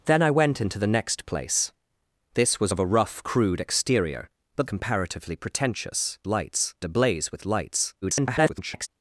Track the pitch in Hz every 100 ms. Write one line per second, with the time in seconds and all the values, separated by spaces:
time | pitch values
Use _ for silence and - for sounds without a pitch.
0 | - 156 160 147 151 135 104 98 104 113
1 | - - - 80 64 - - _ _ _
2 | _ _ _ - 120 - 101 95 92 110
3 | 104 - - 127 104 87 - - - 120
4 | 85 64 - _ _ - 135 98 113 104
5 | 87 - - 85 - - 135 101 - -
6 | - - 95 107 78 - - - 85 98
7 | 127 82 - - 92 107 71 - - _
8 | 95 - 135 120 156 - - - - _